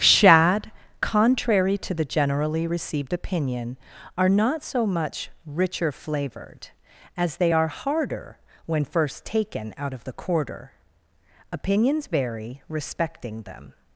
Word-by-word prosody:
Shad, 185 +2 +8 0.3
contrary 210 -3 +3
to 185 - -5
the 160 -2 -1
generally 150 +3 0
received 165 -4 -3
opinion 130 -9 -3 0.4
are 185 +1 +4
not 225 +10 +3
so 245 -7 -1
much 170 -6 -3
richer 165 0 -1
flavored, 145 -3 -7 0.5
as 175 -4 -1
they 175 -2 +3
are 160 0 +4
harder 285 - -4 0.3
when 155 -2 0
first 155 -1 -2
taken 195 - -3
out 140 -1 -5
of 125 -2 -11
the 130 - -7
quarter; 160 -4 -4 0.8
opinions 245 +10 +1
vary 125 - -3
respecting 155 -7 -5
them. - - -15
165 Hz, 120 wpm, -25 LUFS, 145-195 Hz, 0.8 s, Shad